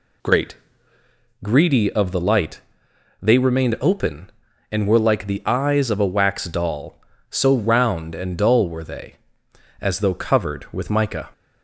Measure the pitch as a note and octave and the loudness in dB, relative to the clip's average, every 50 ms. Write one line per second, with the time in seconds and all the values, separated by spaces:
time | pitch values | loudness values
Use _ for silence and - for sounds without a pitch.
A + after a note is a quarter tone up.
0 | _ _ _ _ _ - F#2+ E2 - - - _ _ _ _ _ _ _ _ _ | _ _ _ _ _ 2 2 2 2 -4 -12 _ _ _ _ _ _ _ _ _
1 | _ _ _ _ _ _ _ _ - G2+ A2 C#3 F3 E3+ C#3+ A#2 G#2 G2 - G#2+ | _ _ _ _ _ _ _ _ -4 2 4 4 4 4 2 2 0 0 0 0
2 | G2+ F2+ F#2 F2+ E2+ F#2+ A2 G#2 E2 D2+ - - _ _ _ _ _ _ _ _ | -2 0 -2 -2 0 2 2 0 0 -2 -8 -20 _ _ _ _ _ _ _ _
3 | _ _ _ _ - G2+ A#2+ B2+ B2+ C3 B2 C3 C3 B2 A2 - - D#3+ G3+ - | _ _ _ _ 2 4 4 4 4 2 2 2 2 0 0 0 0 0 0 0
4 | - E2+ D2+ D2 F2+ - _ _ _ _ _ _ _ _ G#2+ G#2+ G#2 G2+ A2 A#2 | -2 -4 -4 -8 -16 -20 _ _ _ _ _ _ _ _ -4 -2 2 2 2 4
5 | A2 A2 A2 G#2+ - G2+ G2+ G2 - G#2+ A#2 C3 C#3 D3 C#3+ C#3+ C#3 A2+ G#2+ G2 | 4 2 0 0 -2 -4 -4 -2 -2 -2 -2 0 0 0 0 0 0 0 0 0
6 | G#2 F#2+ F#2 G2+ G2 G2 F#2+ - - F2+ D#2+ F2 F2 E2+ D2+ D2 C#2+ D#2 - _ | 0 0 2 0 0 0 0 -4 -12 -6 -4 -2 -2 -2 -4 -6 -8 -12 -16 _
7 | _ _ _ _ _ _ - - - C3+ C#3 A#2+ G2+ A2 A2+ B2 B2+ A#2 F#2 E2 | _ _ _ _ _ _ -6 0 2 2 2 2 2 2 2 2 2 2 0 -2
8 | D#2+ D#2+ E2+ F2 F#2 F#2 F2+ E2 G2+ A2+ B2+ B2 G2+ E2+ E2 E2 D#2+ C#2+ D2 C2 | -4 -8 -8 -6 -6 -6 -2 0 2 4 4 4 2 0 -2 -8 -8 -10 -10 -12
9 | - - - _ _ _ _ _ _ _ _ _ _ _ _ - - G2 F2 - | -12 -14 -20 _ _ _ _ _ _ _ _ _ _ _ _ -6 -4 -4 -2 0
10 | G2+ G2 F2+ - - - C#3 B2+ F#2+ D#2 D2 D2 - - - F#2 F2 - G#2 G#2+ | 0 0 0 -2 -2 0 0 0 0 -2 -6 -6 -10 -8 -8 -8 -4 -2 0 0
11 | G#2+ G#2 - D#2+ D#2 - - _ _ _ _ _ | 0 0 -4 -10 -10 -12 -18 _ _ _ _ _